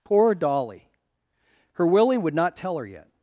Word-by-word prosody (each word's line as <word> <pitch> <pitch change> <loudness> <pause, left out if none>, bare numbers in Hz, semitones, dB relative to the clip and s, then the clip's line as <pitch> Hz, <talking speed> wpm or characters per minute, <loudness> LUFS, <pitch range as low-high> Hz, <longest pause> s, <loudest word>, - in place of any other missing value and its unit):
Poor 215 +1 +3
Dolly! 140 - -4 0.8
Her 175 - 0
Willie 225 +8 +4
would 160 -9 -3
not 170 +2 -1
tell 185 -2 -6
her 130 -8 -9
yet. 95 - -21
175 Hz, 165 wpm, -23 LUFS, 150-210 Hz, 0.8 s, Willie